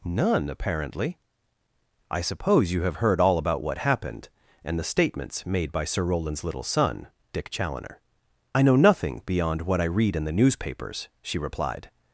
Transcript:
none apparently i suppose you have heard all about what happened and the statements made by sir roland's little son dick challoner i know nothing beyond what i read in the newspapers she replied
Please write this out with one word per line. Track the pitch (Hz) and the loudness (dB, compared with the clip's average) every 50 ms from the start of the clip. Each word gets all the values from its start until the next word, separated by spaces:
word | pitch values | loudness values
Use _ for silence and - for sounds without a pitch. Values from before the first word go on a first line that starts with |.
| - | -4
none | 87 87 101 160 233 233 139 73 71 | -2 -2 0 2 2 2 0 0 -2
apparently | 69 _ - 107 85 78 76 65 - 85 110 165 180 _ _ _ _ _ _ _ _ _ _ _ _ _ _ _ _ _ _ _ | -6 _ -4 -2 -2 -2 -4 -4 -4 -4 -4 -4 -4 _ _ _ _ _ _ _ _ _ _ _ _ _ _ _ _ _ _ _
i | - 87 | -6 -4
suppose | 90 - 90 - - 190 208 165 101 85 | -4 -4 -6 -4 0 4 4 4 4 2
you | 90 90 | 0 0
have | 85 92 78 | 0 -2 -2
heard | - 117 110 95 82 | 0 2 2 4 4
all | 90 95 90 | 4 4 4
about | 80 76 87 80 65 | 2 0 0 -2 -2
what | - 76 67 - | -2 -6 -6 -4
happened | - 139 135 - - 67 55 53 - - _ _ _ _ _ _ - | -2 -2 -2 -2 -4 -10 -10 -10 -16 -18 _ _ _ _ _ _ -6
and | 76 85 82 | -4 -4 -4
the | 80 | -4
statements | - - - 175 - - 76 67 - - - - | -2 0 0 0 0 -2 -6 -8 -8 -10 -10 -6
made | 90 95 92 82 73 | -2 -2 -2 -2 -2
by | - 82 76 | -2 -4 -4
sir | - - 101 90 | -2 -2 -2 0
roland's | 87 90 85 80 78 76 73 - | 0 0 0 -2 -4 -6 -4 -6
little | 85 71 65 58 | -6 -6 -6 -8
son | - - 151 143 82 57 50 - - _ _ _ _ - | -2 0 2 2 2 0 -6 -12 -16 _ _ _ _ -8
dick | 80 - - | -8 -6 -6
challoner | - - 95 80 69 62 62 - - _ _ _ _ _ _ _ _ _ _ _ - | -6 -4 -4 -4 -4 -6 -10 -12 -16 _ _ _ _ _ _ _ _ _ _ _ 2
i | 135 | 4
know | 135 135 127 | 6 6 6
nothing | 131 160 208 202 - - 76 62 - - | 8 8 6 6 4 -2 -4 -4 -6 -4
beyond | - 90 87 85 80 80 80 | -2 0 0 2 0 0 -2
what | 82 90 95 87 | 0 0 0 0
i | 85 85 85 | 2 2 2
read | 104 113 104 80 | 2 2 2 2
in | 80 76 | 0 -2
the | 78 | 0
newspapers | 80 95 123 135 123 _ - 69 64 - - - - - - - _ _ | 2 4 4 4 4 _ -6 -8 -8 -8 -10 -10 -10 -10 -12 -14 _ _
she | _ - - 85 | _ -6 -4 -4
replied | 73 69 - - 80 67 - - - - _ _ _ _ | -4 -4 -4 -4 -4 -4 -4 -8 -12 -18 _ _ _ _